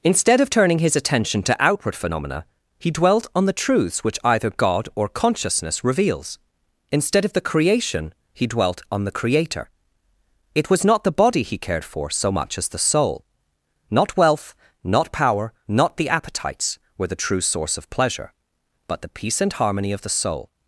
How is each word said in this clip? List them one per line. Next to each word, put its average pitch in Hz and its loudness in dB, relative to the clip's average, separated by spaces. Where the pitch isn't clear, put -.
Instead 226 4
of 269 2
turning 175 4
his 160 2
attention 117 0
to - 0
outward - 0
phenomena, 73 -6
he 170 -2
dwelt 180 2
on 190 2
the 190 -2
truths 156 0
which 110 -2
either 113 2
God 98 0
or 104 -2
consciousness - -2
reveals. 131 0
Instead 151 2
of 208 -4
the 185 0
creation, 156 0
he 123 -2
dwelt 107 0
on 101 -2
the 98 -2
Creator. 139 -2
It 151 0
was 185 2
not 208 4
the 185 2
body 202 2
he 98 -6
cared 82 -4
for 73 -8
so - -2
much 95 -4
as 92 -6
the - -10
soul. 127 0
Not 139 2
wealth, 160 2
not 107 2
power, 113 0
not 123 2
the 156 -2
appetites - -4
were 92 -2
the - -6
true 95 0
source - -4
of - -14
pleasure, - -2
but - -6
the - -14
peace - -4
and 196 0
harmony 101 -2
of 101 -6
the - -6
soul. 78 -4